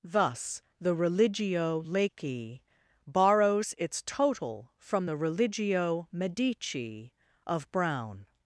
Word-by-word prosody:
Thus: 185 Hz, -, 0 dB, 0.2 s
"The 180 Hz, 0 st, +1 dB
'Religio 175 Hz, -2 st, +2 dB
Laici' 145 Hz, -, -3 dB, 0.4 s
borrows 205 Hz, +5 st, +5 dB
its 170 Hz, 0 st, -3 dB
total 125 Hz, -, -1 dB
from 195 Hz, -4 st, -2 dB
the 155 Hz, -2 st, -3 dB
'Religio 175 Hz, -1 st, 0 dB
Medici' 170 Hz, -, -3 dB, 0.3 s
of 165 Hz, -5 st, -3 dB
Browne. 130 Hz, -, -2 dB
175 Hz, 90 wpm, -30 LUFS, 145-200 Hz, 0.4 s, borrows